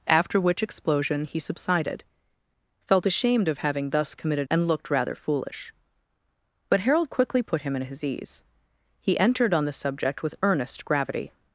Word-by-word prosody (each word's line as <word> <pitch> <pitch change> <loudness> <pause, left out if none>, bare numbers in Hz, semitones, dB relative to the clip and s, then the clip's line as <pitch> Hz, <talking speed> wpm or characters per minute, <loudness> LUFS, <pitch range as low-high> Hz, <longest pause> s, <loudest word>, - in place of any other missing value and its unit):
After 170 +5 +4
which 180 +4 +1
explosion 150 -6 -1
he 160 +2 -5
subsided, 165 +1 -1 0.8
felt 190 0 +4
ashamed 230 +1 +3
of 155 -3 0
having 140 -2 -2
thus 150 -1 0
committed 145 -3 -2
and 170 +1 +2
looked 160 -2 -1
rather 135 -4 +1
foolish. 145 -4 -5 1.0
But 195 - +4
Harold 300 - +3
quickly 255 0 +2
put 165 -9 -3
him 140 -2 -3
at 130 - -3
his 135 +3 -10
ease. 135 -3 -6 0.6
He - - +1
entered 235 0 +4
on 150 -2 +3
the 145 - -3
subject 140 +1 -3
with 155 - -3
earnest 165 -10 0
gravity. 140 -2 -1
155 Hz, 160 wpm, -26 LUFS, 145-190 Hz, 1.0 s, After